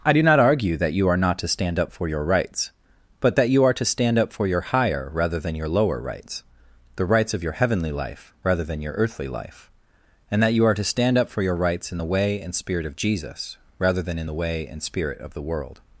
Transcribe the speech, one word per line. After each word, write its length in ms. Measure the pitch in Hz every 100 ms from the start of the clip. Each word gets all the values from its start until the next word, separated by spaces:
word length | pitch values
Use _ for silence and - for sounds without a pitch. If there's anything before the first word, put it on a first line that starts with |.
I 100 | 147
do 100 | 160
not 160 | 160 151
argue 380 | 123 147 101 78
that 160 | 80
you 140 | 87 92
are 100 | 90
not 200 | 92 87
to 80 | 85
stand 300 | - 90 85
up 160 | 82
for 140 | - 85
your 160 | 76
rights; 480 | 76 92 - - - _ _ _ _ _
but 160 | 131
that 160 | - 123
you 120 | 135
are 100 | 131
to 120 | 127
stand 320 | 120 - 120 113
up 160 | 107
for 140 | - 98
your 140 | 87
higher 500 | - 127 113 71 67
rather 260 | 80 82 82
than 140 | 78
your 140 | 78 78
lower 340 | 92 107 62
rights, 400 | 62 50 - - _ _ - - _
the 100 | -
rights 300 | 90 110 110
of 80 | 98
your 80 | 82
heavenly 400 | - 123 104 80
life 420 | 71 64 71 - _
rather 200 | 95 87
than 180 | 78 78
your 140 | 76
earthly 320 | 101 113 - 69
life, 420 | 58 - - - _ _ _ _ _ _
and 100 | 104
that 140 | 113
you 100 | 113
are 80 | 113
to 100 | 104
stand 360 | 101 - 123 123
up 100 | 120
for 140 | -
your 120 | 95
rights 360 | 87 87 87 -
in 80 | 87
the 80 | 82
way 340 | 95 104 101
and 160 | 82 -
spirit 300 | - 90 78
of 100 | 71
Jesus 600 | 104 101 76 - - - _ _
rather 240 | 92 92
than 160 | 85 82
in 120 | 80
the 80 |
way 320 | 78 85 82 76
and 160 | 76
spirit 360 | - 95 76 65
of 140 | 73
the 80 | 80
world. 400 | 73 80 62 - _ -